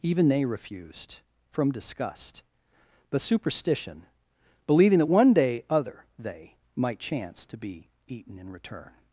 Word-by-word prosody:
Even 175 -1 +2
they 140 0 +2
refused 105 -8 -11 0.3
from 140 -2 -1
disgust, 105 -7 -9 0.7
but 140 - -2
superstition, 210 -8 -2 0.6
believing 180 +5 +6
that 155 - +2
one 220 - +6
day 120 - +1
other 155 -4 -2
they - - -14 0.2
might 125 -4 -3
chance 115 - -7
to 115 - -15
be 95 -6 -14 0.2
eaten 115 -6 -15
in 95 +1 -17
return. 90 -2 -16
130 Hz, 130 wpm, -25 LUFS, 105-155 Hz, 0.7 s, believing